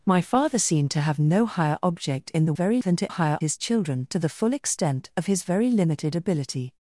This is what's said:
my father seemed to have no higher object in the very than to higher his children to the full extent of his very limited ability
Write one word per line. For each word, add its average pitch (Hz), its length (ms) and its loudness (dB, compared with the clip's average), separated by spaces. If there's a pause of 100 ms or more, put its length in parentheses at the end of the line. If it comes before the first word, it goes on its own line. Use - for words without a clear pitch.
my 185 140 4
father 254 380 2
seemed 147 340 2
to 151 100 0
have 147 180 0
no 165 260 4
higher 160 380 0
object 156 500 -4
in 160 120 2
the 160 80 0
very 208 300 0
than 180 160 0
to - 140 -4
higher 151 340 -2
his 156 160 -2
children 147 540 -2
to 190 100 -2
the 160 80 0
full 226 240 -2
extent 156 640 -4
of 170 100 -2
his 196 160 0
very 220 300 0
limited 160 420 2
ability 143 640 -4 (140)